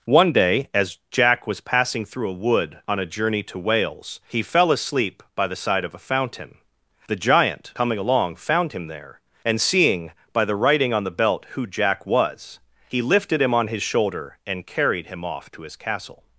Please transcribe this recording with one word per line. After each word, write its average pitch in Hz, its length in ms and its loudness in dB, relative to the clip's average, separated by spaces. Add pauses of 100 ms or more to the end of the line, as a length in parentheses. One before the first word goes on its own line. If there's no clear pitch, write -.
One 160 280 8
day, 101 400 4
as 101 240 0 (140)
Jack 123 340 2
was 101 160 -6
passing 123 440 -2
through 110 260 -6
a 90 80 -10
wood 98 480 0
on 104 100 -2
a 95 80 -2
journey 107 380 -2
to - 160 -10
Wales, 90 680 -2
he 117 140 -4
fell 170 300 2
asleep 123 500 -2 (140)
by 101 100 0
the 90 100 -6
side 95 300 -2
of 82 80 -10
a - 140 -20
fountain. 131 480 -4 (520)
The 110 80 -2
Giant, 117 600 2
coming 120 240 -2
along, 98 380 0
found 165 360 -2
him 87 140 -8
there; 73 340 -14 (240)
and, 110 160 0
seeing 104 520 2 (200)
by 110 140 0
the 101 100 -2
writing 127 380 2
on 104 100 0
the 90 140 -6
belt 107 320 0
who 127 160 -6
Jack 98 400 -2
was, 98 540 -2 (280)
he 123 140 -2
lifted 156 400 2
him 127 100 2
on 117 160 2
his 110 140 -6
shoulder 87 640 -2
and 92 200 -6
carried 107 420 -2
him 90 140 -10
off 80 300 -8
to 82 120 -16
his 78 120 -14
castle. - 480 -10 (160)